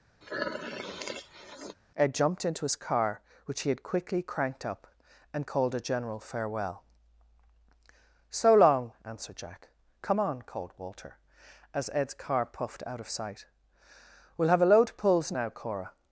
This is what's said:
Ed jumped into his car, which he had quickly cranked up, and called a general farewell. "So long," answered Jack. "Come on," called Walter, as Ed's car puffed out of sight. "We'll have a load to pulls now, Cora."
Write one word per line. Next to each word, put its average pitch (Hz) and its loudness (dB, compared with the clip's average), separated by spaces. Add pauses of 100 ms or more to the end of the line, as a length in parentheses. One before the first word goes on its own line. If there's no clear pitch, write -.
(2000)
Ed 139 2
jumped 156 0
into 165 -2
his 143 -2
car, 113 -2 (240)
which - -8
he 143 0
had 123 0
quickly 180 -2
cranked 131 -4
up, 101 -8 (440)
and 147 -4
called 127 0
a 123 -2
general 120 -4
farewell. 107 -6 (1500)
"So 226 6
long," 139 8 (120)
answered 113 -12
Jack. - -16 (320)
"Come 202 0
on," 147 -2
called 87 -10
Walter, 95 -14 (540)
as 139 -4
Ed's 143 -2
car 127 -2
puffed - -10
out 123 -8
of 110 -12
sight. 107 -8 (920)
"We'll 165 2
have 175 6
a 175 6
load 220 8
to - -16
pulls 175 2
now, 120 -2
Cora." 101 -8 (180)